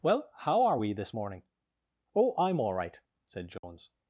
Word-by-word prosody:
Well, - - +2
how - - +3
are - - +4
we 105 -1 -1
this 105 +2 -6
morning?" 100 -4 -7 0.7
"Oh, 235 +4 +4
I'm 180 -1 +2
all 95 - 0
right," 90 -2 -5 0.2
said 90 - -11
Jones. 85 -1 -15
100 Hz, 175 wpm, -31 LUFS, 90-140 Hz, 0.7 s, are